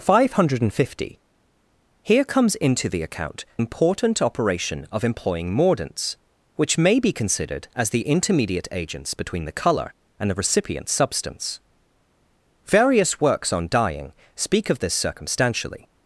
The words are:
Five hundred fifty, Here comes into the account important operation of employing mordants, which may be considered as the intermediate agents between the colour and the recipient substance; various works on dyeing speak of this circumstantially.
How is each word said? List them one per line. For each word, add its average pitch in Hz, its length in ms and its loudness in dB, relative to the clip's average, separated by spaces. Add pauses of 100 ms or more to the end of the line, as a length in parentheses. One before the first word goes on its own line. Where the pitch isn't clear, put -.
Five 226 320 4
hundred 135 380 2
fifty, - 480 -4 (840)
Here 247 200 4
comes 254 320 2
into 127 340 0
the 87 140 -2
account - 420 -8 (120)
important 180 680 0
operation 92 680 0
of 110 140 -2
employing 90 500 -2
mordants, 147 600 0 (380)
which - 240 0
may 190 200 4
be 147 140 -2
considered 80 640 -4
as 117 140 -2
the 117 160 0
intermediate 143 640 0
agents 80 420 -8
between 85 320 -6
the 76 140 -8
colour 73 340 0 (260)
and 101 120 0
the 95 100 -2
recipient - 480 -2
substance; - 720 -4 (1040)
various 226 560 4
works 135 320 2
on 85 160 -2
dyeing 80 460 0 (200)
speak - 360 0
of 139 80 0
this 90 160 -4
circumstantially. - 960 -4 (140)